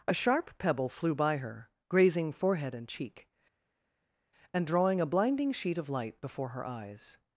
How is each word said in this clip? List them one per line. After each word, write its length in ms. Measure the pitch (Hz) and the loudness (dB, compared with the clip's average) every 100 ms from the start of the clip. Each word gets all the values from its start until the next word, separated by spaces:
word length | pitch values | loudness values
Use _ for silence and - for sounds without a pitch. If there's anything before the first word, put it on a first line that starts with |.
| - | -2
A 60 | |
sharp 440 | 180 247 285 - - | 0 2 2 -2 -4
pebble 320 | 185 131 131 | 0 0 -2
flew 240 | - 165 | -2 -2
by 240 | 143 151 151 | 2 0 0
her, 320 | 127 110 113 _ _ | -6 -10 -18 _ _
grazing 420 | 185 185 170 160 | 6 6 4 -2
forehead 420 | 143 190 180 139 | 0 0 2 -2
and 140 | 120 117 | -6 -10
cheek, 420 | - 123 - _ _ _ _ _ _ _ _ _ _ _ _ _ | -8 -8 -10 _ _ _ _ _ _ _ _ _ _ _ _ _
and 140 | 180 156 | -4 2
drawing 320 | 175 185 190 | 4 4 2
a 60 | |
blinding 460 | 156 175 233 277 277 | 2 2 2 2 0
sheet 260 | 254 180 170 | -2 -2 -2
of 120 | 143 | -2
light 300 | 135 113 - | -4 -4 -8
before 280 | 135 - 131 | -10 -6 -6
her 160 | 123 | -6
eyes. 540 | - 120 101 104 - - _ | -6 -8 -10 -14 -18 -20 _